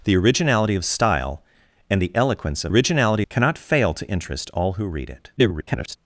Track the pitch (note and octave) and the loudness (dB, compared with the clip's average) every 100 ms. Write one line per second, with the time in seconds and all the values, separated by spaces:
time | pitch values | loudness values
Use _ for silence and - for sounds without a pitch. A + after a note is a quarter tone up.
0 | - F#2 G2+ - D#3+ A2 G#2+ F#2+ F2 - | 2 4 4 2 2 2 2 0 -4 0
1 | A2+ D2+ C2 C#2 _ _ _ _ _ G2 | 0 0 -2 -8 _ _ _ _ _ 0
2 | F2+ A2 C3 G#2+ D#2+ C#2+ E2 G#2 D3+ D#3+ | 0 0 0 0 -4 -4 2 2 4 2
3 | A2 G#2+ G2+ - C3 E3 - D3+ G2+ D#2 | 2 2 0 0 0 -2 -2 2 2 0
4 | - F#2 - C2+ - - F#2 F#2 G2+ D2+ | -4 -4 -4 -10 -6 -4 -4 -4 -6 -6
5 | B1 C2+ - - A#2 D#2+ - B2+ - - | -8 -14 -16 0 0 0 -6 -6 -6 -14